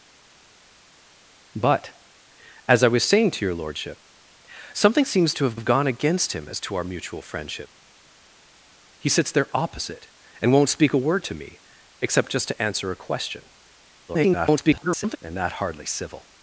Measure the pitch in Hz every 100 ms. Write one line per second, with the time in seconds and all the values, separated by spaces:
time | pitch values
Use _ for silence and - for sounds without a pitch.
0 | _ - - - - _ - - - -
1 | - - - - - - 123 143 - -
2 | - - - - - - - 123 120 120
3 | - 208 220 - 98 85 78 76 - 73
4 | - - - - - - - - 208 247
5 | 269 190 165 - 135 113 113 127 143 120
6 | 147 180 - 82 73 - - 95 87 87
7 | - 82 - 85 73 - 67 - - -
8 | - - - - - _ _ - - _
9 | 147 - 147 147 135 123 165 - - 80
10 | - _ - - 120 139 143 - 147 139
11 | 135 185 - 78 71 - - - - -
12 | 127 - 120 131 - - 110 98 95 90
13 | - 139 - - - - - - - -
14 | - - 165 175 113 151 - 143 165 170
15 | 214 - 82 90 90 - 95 76 73 -
16 | 87 - - -